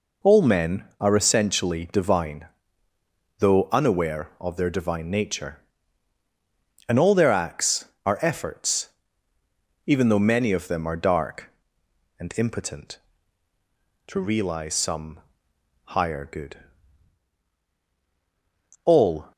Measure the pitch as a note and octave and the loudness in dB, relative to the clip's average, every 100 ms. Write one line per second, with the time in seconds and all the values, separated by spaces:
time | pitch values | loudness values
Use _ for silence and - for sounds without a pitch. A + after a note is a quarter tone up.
0 | _ _ F#3+ G#3+ D3 F#2 E2 G2 - _ | _ _ 4 6 6 2 0 -6 -10 _
1 | G#2 G#2 - A#2 G#2 - F#2 E2 E2+ G#2 | 2 2 2 2 0 -2 -4 -4 -2 -2
2 | F2+ F#2 D#2 D2+ - _ _ _ _ _ | 2 0 0 -10 -18 _ _ _ _ _
3 | _ _ _ _ G2+ F#2+ F#2+ B2 C#3+ F2 | _ _ _ _ 4 4 2 0 2 0
4 | E2 D#2 D2+ _ F2+ E2+ F2+ F2+ F2 E2+ | -2 -6 -12 _ -10 -4 -4 -2 -4 -6
5 | E2 G2+ G#2 - C#2 C#2+ _ _ _ _ | -4 -4 -4 -8 -12 -16 _ _ _ _
6 | _ _ _ _ _ _ _ _ - A#2+ | _ _ _ _ _ _ _ _ 0 2
7 | F3+ F#3+ D3+ G2 E2+ - - - - _ | 4 4 4 2 -2 -4 -4 -4 -8 _
8 | G2 G#2 D#3+ - D#2+ - - - - _ | -2 0 -2 -4 -10 -8 -6 -6 -8 _
9 | _ _ _ _ _ _ _ _ - C#3 | _ _ _ _ _ _ _ _ -2 2
10 | A#2+ G#2 G#2 A#2 B2 F2+ - E2+ D#2+ E2 | 4 4 2 2 0 -2 -2 -6 -4 -2
11 | F#2+ F2 C#2 - - _ _ _ _ _ | 0 0 -2 -10 -20 _ _ _ _ _
12 | _ _ F2 - A2+ - - D2 - - | _ _ -8 -4 -4 -4 -10 -14 -18 -20
13 | _ _ _ _ _ _ _ _ _ _ | _ _ _ _ _ _ _ _ _ _
14 | - - - A2 F#2+ D#2+ D#2 - - D#2+ | -10 -6 -2 -2 -2 -6 -6 -6 -4 -6
15 | D#2 D#2 _ _ _ _ _ _ - F#2+ | -10 -16 _ _ _ _ _ _ -6 -2
16 | F2 C#2+ C#2+ D#2+ C#2 - _ _ _ _ | -2 -4 -10 -14 -14 -18 _ _ _ _
17 | _ _ _ _ _ _ _ _ _ _ | _ _ _ _ _ _ _ _ _ _
18 | _ _ _ _ _ _ _ _ - D#3+ | _ _ _ _ _ _ _ _ 4 4
19 | G2+ D#2 - | 4 0 -10